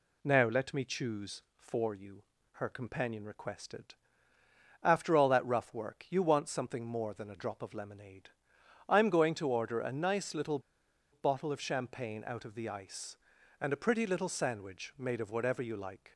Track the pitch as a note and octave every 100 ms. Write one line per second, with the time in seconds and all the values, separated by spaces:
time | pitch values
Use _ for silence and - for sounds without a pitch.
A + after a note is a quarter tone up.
0 | _ _ C#3+ C#3 A#2 B2 - C#3+ B2 -
1 | C3 G#2+ G2+ - _ _ - B2 A2+ G2+
2 | G2 G2 _ _ _ - B2 - A#2 -
3 | B2 A2 G#2 G2+ - G2+ - A#2 - -
4 | _ _ _ _ _ _ _ _ F3 E3
5 | - D#3+ C#3 B2+ B2 A#2+ - A#2 G#2+ -
6 | - F3+ E3+ D3 - - B2 A#2+ A#2 A#2
7 | A2 G2+ G#2 F#2 A#2 - A2 G#2+ G2+ G2+
8 | G2+ F#2+ - _ _ _ _ - - G3
9 | A3 E3+ D#3+ D#3+ D3 A#2 A2+ A#2 A#2+ C3+
10 | F3+ G3+ - D#3 D3 C#3+ _ _ _ _
11 | _ _ C#3+ C3 D#3 C#3 - C#3 B2 -
12 | A#2 A2 - A#2+ A#2 G#2+ A2+ G2+ G2 -
13 | - - _ _ _ _ C#3+ C3+ - A3+
14 | A3 F3+ F3+ - C#3 G#2+ G2 F#2 - -
15 | B2+ A#2+ G#2 A2+ B2 B2+ A#2 G#2+ F#2+ F#2+
16 | -